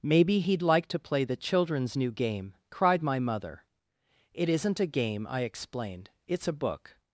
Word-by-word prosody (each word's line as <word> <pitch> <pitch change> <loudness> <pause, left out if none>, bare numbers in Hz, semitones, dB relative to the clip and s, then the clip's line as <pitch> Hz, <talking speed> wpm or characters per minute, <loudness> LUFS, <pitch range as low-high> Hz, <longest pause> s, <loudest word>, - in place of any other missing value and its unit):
"Maybe 170 +7 +6
he'd 190 -1 +1
like 165 0 +5
to 170 - -3
play 140 -2 0
the 130 0 -3
Children's 155 - 0
new 130 -2 0
Game!" 105 -5 -4
cried 180 -3 +4
my 135 -3 0
Mother. 115 -5 -4 0.7
"It 170 +1 -1
isn't 195 +5 +1
a 195 - +3
Game," 110 - -2
I 130 -1 -3
explained. 105 -5 -7 0.2
"It's 180 0 -4
a 170 - +1
Book!" 145 -2 -5
145 Hz, 175 wpm, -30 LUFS, 120-175 Hz, 0.7 s, Maybe